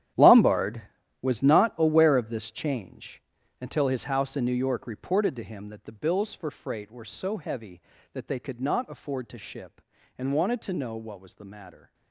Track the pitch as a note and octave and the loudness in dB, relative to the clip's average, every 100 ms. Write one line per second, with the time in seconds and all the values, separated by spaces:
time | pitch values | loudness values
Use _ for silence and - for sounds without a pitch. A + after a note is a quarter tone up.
0 | _ - D3+ A#3+ B2+ F#2 G2 A2+ - _ | _ 8 10 10 8 2 -2 -6 -14 _
1 | _ _ C3 A#2+ C#3 D#3+ G#3+ - D#3+ D#3 | _ _ -4 2 6 6 4 2 2 6
2 | D#3+ C3+ A2 A2+ - - D#3 B2+ F#2+ E2+ | 6 4 0 -6 -8 -6 -4 -4 -6 -16
3 | - - _ _ _ _ B2+ D#3 C#3 B2+ | -20 -20 _ _ _ _ -6 0 0 0
4 | - C3+ C3+ C#3+ B2 B2 C3 B2 - G#2+ | -2 -2 -2 -2 -2 0 -2 -2 -6 -12
5 | - F#3+ G3+ B2 F#2 G#2+ G#2 G#2 - A2 | -2 0 0 -4 -10 -10 -12 -12 -16 -4
6 | D3+ F#3 G#3+ - D#3 - C3+ A2+ G#2 A#2+ | -2 0 -2 -6 -10 -8 -8 -8 -8 -14
7 | A2 - F#3 G#3 D#3+ C3 G#2+ F2+ _ _ | -12 -6 -6 -6 -6 -6 -8 -16 _ _
8 | _ C3+ - C3 - A#2+ C3+ G3 B3 C#3 | _ -12 -6 -6 -4 -4 -2 -2 -4 -12
9 | - C3+ B2 A#2 - A#2+ F#2 _ _ _ | -8 -8 -8 -14 -12 -14 -14 _ _ _
10 | _ - C3+ C#3+ G3 A#3+ - F3 B2 A2+ | _ -8 -2 0 0 -2 -4 -4 -4 -6
11 | A2 G2 F#2 - G2 G#2 F#2+ D#2 D2+ _ | -10 -14 -16 -18 -16 -14 -16 -18 -20 _
12 | _ | _